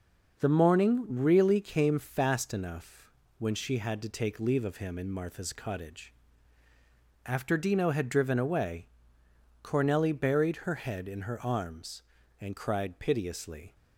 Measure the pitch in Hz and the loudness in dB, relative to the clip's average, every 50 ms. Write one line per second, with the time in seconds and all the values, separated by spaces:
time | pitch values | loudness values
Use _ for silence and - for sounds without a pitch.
0 | _ _ _ _ _ _ _ _ - 143 147 160 165 170 180 185 196 214 240 254 | _ _ _ _ _ _ _ _ 2 4 6 6 8 8 6 6 4 4 2 2
1 | 233 202 127 123 135 151 175 190 190 190 202 208 196 - - 160 147 147 151 143 | -2 -4 -4 0 4 6 6 6 6 6 4 2 0 -2 0 2 4 4 2 0
2 | - - - - 135 131 131 123 - - - 101 92 87 82 80 - - - - | -4 -4 -2 0 2 2 2 0 -2 -4 -6 -6 -6 -6 -8 -10 -12 -16 -20 -20
3 | - _ _ _ _ _ _ _ 113 110 107 - - - 135 117 104 117 110 107 | -20 _ _ _ _ _ _ _ -2 -2 -2 -2 -2 -4 -4 -2 -2 -4 -4 -4
4 | 110 107 - - 120 104 - - 110 117 131 139 113 98 - - 98 92 87 87 | -6 -10 -6 -2 -4 -4 -2 -2 0 2 2 2 0 -2 -6 -6 -8 -6 -6 -6
5 | 92 98 98 95 90 87 - - 92 - - - - 113 98 87 85 78 85 - | -6 -4 -4 -4 -6 -8 -8 -8 -10 -10 -10 -8 -6 -6 -6 -6 -8 -12 -16 -18
6 | - - _ _ _ _ _ _ _ _ _ _ _ _ _ _ _ _ _ _ | -20 -20 _ _ _ _ _ _ _ _ _ _ _ _ _ _ _ _ _ _
7 | _ _ _ _ _ - 127 131 - - 165 160 156 196 202 190 180 170 139 156 | _ _ _ _ _ -4 -4 -4 0 0 0 0 2 2 2 4 2 2 2 0
8 | 143 120 127 143 135 131 131 123 123 143 180 160 110 85 85 85 - _ - _ | -2 2 2 2 2 4 2 0 2 0 0 0 0 -2 -4 -8 -12 _ -20 _
9 | _ - _ _ _ _ _ _ _ _ _ _ - - - 147 139 143 147 151 | _ -20 _ _ _ _ _ _ _ _ _ _ -10 -2 0 2 2 4 4 4
10 | 160 160 156 139 - 135 139 151 156 165 160 - - 185 160 - - 131 104 92 | 2 0 0 0 0 2 4 4 2 2 0 -4 -4 -6 -6 -4 -6 -6 -6 -6
11 | 92 98 98 98 92 104 120 113 - 123 123 110 92 82 80 82 - - - - | -6 -8 -8 -8 -6 -6 -8 -6 -2 -2 -2 -2 -2 -6 -10 -14 -14 -14 -16 -16
12 | _ _ _ _ _ _ _ _ 104 98 101 - - - 107 98 98 95 90 _ | _ _ _ _ _ _ _ _ -10 -10 -10 -6 -4 -2 -2 -2 -2 -4 -8 _
13 | - - 110 113 92 87 82 - - - 80 76 82 92 _ _ _ _ _ | -2 0 0 0 -2 -4 -8 -8 -12 -12 -12 -14 -14 -18 _ _ _ _ _